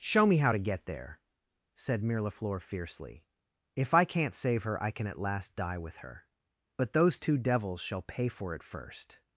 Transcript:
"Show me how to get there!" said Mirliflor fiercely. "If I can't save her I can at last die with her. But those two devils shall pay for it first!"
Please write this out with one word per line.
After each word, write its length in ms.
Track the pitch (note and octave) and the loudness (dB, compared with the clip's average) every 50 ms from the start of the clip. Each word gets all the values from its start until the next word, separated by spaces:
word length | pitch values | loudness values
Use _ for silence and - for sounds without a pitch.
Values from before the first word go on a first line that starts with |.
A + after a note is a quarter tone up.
| - | -4
"Show 220 | - - G#3+ G#3+ | 4 4 6 8
me 120 | G#3 F#3 | 8 8
how 140 | D#3 C#3+ B2+ | 8 6 6
to 80 | A2+ | 4
get 280 | G#2 F#2+ G#2 F#2+ F2+ _ | 4 2 0 -2 -2 _
there!" 340 | - D#2+ C2 B1 C#2 D#2 _ _ _ _ _ _ _ _ _ _ _ _ | -6 -8 -8 -8 -12 -14 _ _ _ _ _ _ _ _ _ _ _ _
said 300 | - - - B2 G#2 G#2+ | -8 -2 -2 0 0 0
Mirliflor 580 | A#2 A#2 A2+ G#2 G#2 - - A2+ G#2 G2 F#2 | 0 0 0 0 -2 -4 -4 -2 -2 -2 -4
fiercely. 640 | - - G2+ F2+ F2 E2 - - C#2+ A#1+ A#1 - _ _ _ _ _ _ _ _ _ _ _ | -4 -6 -6 -6 -6 -6 -8 -12 -12 -12 -14 -18 _ _ _ _ _ _ _ _ _ _ _
"If 200 | C3+ C3 - - | -2 0 4 4
I 100 | E3+ F3+ | 4 4
can't 300 | - - E3+ D#3 A#2+ - | 4 2 0 0 0 -2
save 260 | - - B2+ A#2+ A2+ | -2 0 0 0 0
her 200 | G2 A2 G#2 - | 0 -2 -4 -2
I 100 | G2+ G#2+ | -4 -6
can 160 | - - G#2+ | -4 -4 -6
at 100 | G#2 - | -6 -4
last 380 | C2+ G2 G2 G2+ G2 F#2+ - _ | -4 -4 -4 -2 -4 -6 -8 _
die 240 | - F#2 F2 F2+ F2 | -6 -4 -4 -4 -6
with 180 | E2 D#2+ - | -8 -10 -12
her. 300 | - - B1+ A#1+ - _ _ _ _ _ _ _ _ _ _ _ | -14 -16 -16 -16 -18 _ _ _ _ _ _ _ _ _ _ _
But 160 | - C3 - - | -4 -4 0 4
those 240 | D#3+ E3+ F3+ - | 4 4 4 4
two 220 | - - - D3+ C3+ | 2 0 2 2 2
devils 420 | A2+ B2 B2 A#2+ G#2 F#2+ F2+ F2 | 4 2 2 2 0 -2 -6 -6
shall 220 | - - G#2 F#2 - | -6 -6 -6 -6 -6
pay 240 | - - - B2 | -6 -4 -2 -2
for 260 | B2 - - G2 F2+ E2 | -4 -4 -4 -6 -6 -6
it 80 | C#2+ | -6
first!" 600 | - - - D2 B1 B1 - - - _ - _ _ _ _ | -8 -12 -12 -12 -12 -12 -14 -14 -14 _ -18 _ _ _ _